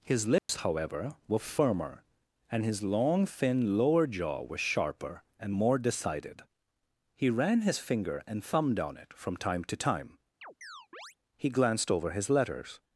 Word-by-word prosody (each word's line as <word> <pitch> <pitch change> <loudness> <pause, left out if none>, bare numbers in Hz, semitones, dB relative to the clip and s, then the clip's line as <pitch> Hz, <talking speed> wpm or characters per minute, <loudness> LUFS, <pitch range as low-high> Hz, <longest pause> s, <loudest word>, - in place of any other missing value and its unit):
His 120 -5 0
lips, - - +3
however, 80 - -3
were 110 +1 +1
firmer, 110 - 0 0.5
and 115 -1 -1
his 105 -2 -2
long, 125 - +3
thin, 125 - +1
lower 155 +7 +5
jaw 95 -9 -4
was - - -8
sharper - - -2 0.2
and 100 -2 -5
more 110 +7 +3
decided. 120 -2 -3 0.7
He 130 - +2
ran 145 - +3
his 190 -5 +1
finger 100 - -3
and 105 -2 -6
thumb 150 +1 +2
down 75 -7 -3
it - - -19
from 95 - -6
time 90 -3 -2
to - - -5
time, - - -2 1.2
he 145 - -1
glanced 125 -4 +2
over 85 -1 +1
his 100 +4 -3
letters. 130 - 0
115 Hz, 155 wpm, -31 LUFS, 100-135 Hz, 1.2 s, lower